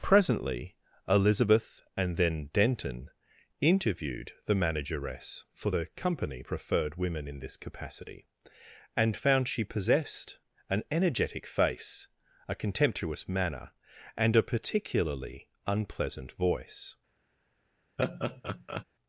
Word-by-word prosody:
Presently 190 - +4 0.3
Elizabeth 105 +3 +5
and 90 -3 0
then 80 -5 +1
Denton 100 - +2 0.5
interviewed 110 - +2
the 105 - +3
manageress 80 -6 -1
for - - -2
the 85 - 0
Company 130 - -2
preferred 75 +4 -2
women 85 -5 -2
in 70 -1 -8
this 65 - -6
capacity - - -9 0.7
and 110 -1 +3
found 135 -2 +4
she 125 -4 +1
possessed 110 +9 +1 0.3
an 100 +3 +1
energetic 165 -3 +1
face, - - +1 0.4
a - - -3
contemptuous - - 0
manner, 90 -8 -2 0.5
and 115 0 +4
a 115 - +8
particularly 90 - -1 0.2
unpleasant 100 -10 -3
voice. 90 -1 -1
100 Hz, 95 wpm, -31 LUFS, 80-120 Hz, 0.7 s, a